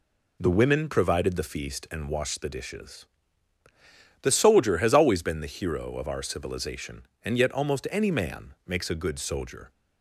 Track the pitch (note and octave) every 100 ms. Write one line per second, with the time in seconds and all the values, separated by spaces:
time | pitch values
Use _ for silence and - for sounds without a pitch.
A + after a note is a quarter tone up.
0 | _ _ _ _ F2+ F2+ C3 D3 D#3 -
1 | F#2 F2 D#2+ F2 - D2+ C#2 - - D#2+
2 | D2 D2+ D2 - D2+ C#2 - - - -
3 | - _ _ _ _ _ _ _ - -
4 | - _ C3+ - G#3+ G#3+ A2+ E2+ A2+ C#3
5 | D#3 F#2 E2+ D#2+ D2+ - F#2 C#2 B1 B1
6 | C2 C2+ C2+ - C2 C2 C2+ B1 - A1+
7 | _ _ - A#2+ B2+ C3 D3 C#3 - G3
8 | G#3+ D3 D#2+ - A#1 - - F2+ - E2
9 | E2+ C#2 - C#2 B1 A1 - _ _ _